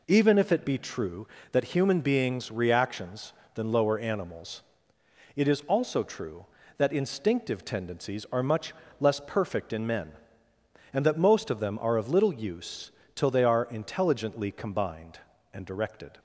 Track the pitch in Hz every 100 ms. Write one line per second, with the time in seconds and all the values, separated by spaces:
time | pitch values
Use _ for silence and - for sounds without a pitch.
0 | - 208 220 208 202 160 147 135 - -
1 | 98 87 110 - - 131 113 175 196 180
2 | 135 139 127 127 - 113 117 117 127 -
3 | 90 107 - _ _ - 110 117 107 107
4 | 113 107 87 82 87 - _ _ _ _
5 | _ _ - - 143 143 - 208 247 131
6 | 101 - 82 85 90 _ - - 139 147
7 | 135 - 208 240 - 101 - 107 87 87
8 | - 101 - 127 131 160 - - - -
9 | 143 139 - 202 175 107 - 110 113 113
10 | 78 76 _ _ _ _ _ _ - 135
11 | 147 156 185 220 - 107 104 104 113 113
12 | 107 175 208 135 107 87 - - - _
13 | _ - 139 127 123 117 120 113 107 -
14 | 185 123 110 113 101 - 110 98 95 80
15 | 82 - - _ _ 101 95 95 107 -
16 | 76 -